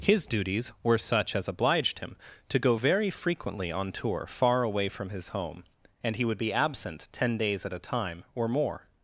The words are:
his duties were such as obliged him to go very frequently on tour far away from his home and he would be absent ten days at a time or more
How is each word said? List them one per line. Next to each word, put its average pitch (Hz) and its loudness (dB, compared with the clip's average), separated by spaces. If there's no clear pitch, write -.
his 202 4
duties 101 0
were 117 4
such - 0
as 98 -2
obliged 135 2
him - -10
to - 0
go 123 6
very 165 2
frequently 98 -2
on 95 -2
tour 98 -2
far 123 2
away 101 0
from 98 -6
his 95 -6
home 85 -6
and 110 -2
he 120 -2
would 113 0
be 110 -2
absent 117 -2
ten 120 0
days 104 0
at 90 -4
a 90 -6
time 87 -4
or 117 0
more 117 -2